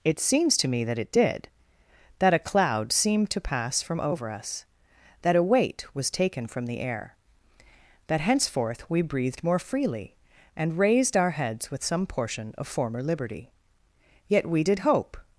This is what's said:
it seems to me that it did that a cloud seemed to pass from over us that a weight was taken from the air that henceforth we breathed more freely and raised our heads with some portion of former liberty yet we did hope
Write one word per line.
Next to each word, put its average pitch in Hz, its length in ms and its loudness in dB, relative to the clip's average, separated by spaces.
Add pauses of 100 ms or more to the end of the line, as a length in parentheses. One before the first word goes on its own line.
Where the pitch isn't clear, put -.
it 160 160 0
seems 311 380 2
to - 100 0
me 120 160 0
that 113 140 -2
it 113 140 -6
did - 360 2 (720)
that 190 140 6
a 165 60 4
cloud 120 520 0
seemed 214 400 2
to - 80 -2
pass 123 420 -2
from - 180 -4
over 123 300 -4
us - 360 -10 (560)
that 175 140 4
a 175 80 6
weight 208 400 2 (100)
was 135 160 -4
taken 180 360 -2
from 123 200 -6
the 120 140 -6
air 120 360 -6 (920)
that 156 140 0
henceforth 143 680 0
we 170 120 2
breathed 131 420 -2
more 175 160 0
freely 165 540 -4 (420)
and 160 220 -2
raised 220 380 4
our 180 160 4
heads 120 380 -4
with 139 140 -6
some 180 220 -2
portion 113 520 -6
of 127 80 -6
former 120 360 -4
liberty 131 500 -4 (760)
yet 202 200 4
we 160 180 2
did 190 160 2
hope 185 380 2 (200)